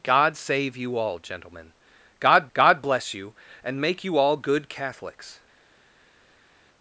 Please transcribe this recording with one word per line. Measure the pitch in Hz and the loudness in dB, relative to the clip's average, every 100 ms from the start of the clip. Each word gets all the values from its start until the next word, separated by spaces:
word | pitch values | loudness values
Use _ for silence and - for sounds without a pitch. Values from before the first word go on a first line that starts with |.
"God | - 135 151 | 4 4 2
save | 151 - 139 139 | -2 -4 -4 -4
you | 123 123 120 | -6 -6 -4
all, | 110 87 | -4 -6
gentlemen! | - 90 92 87 82 _ _ _ _ _ | -10 -14 -14 -20 -20 _ _ _ _ _
God | 135 175 139 | 4 4 2
god | - 143 170 | 4 4 4
bless | 139 127 - | 0 -2 -4
you | 101 98 _ - - | -12 -14 _ -20 -12
and | - 135 | -10 -4
make | 151 180 | -4 -4
you | 190 156 | -2 2
all | 139 151 | 2 0
good | 135 147 143 | -2 -4 -4
Catholics." | - 135 123 90 - - - _ _ _ _ _ _ _ _ _ _ _ _ _ _ | -10 -10 -10 -16 -16 -20 -20 _ _ _ _ _ _ _ _ _ _ _ _ _ _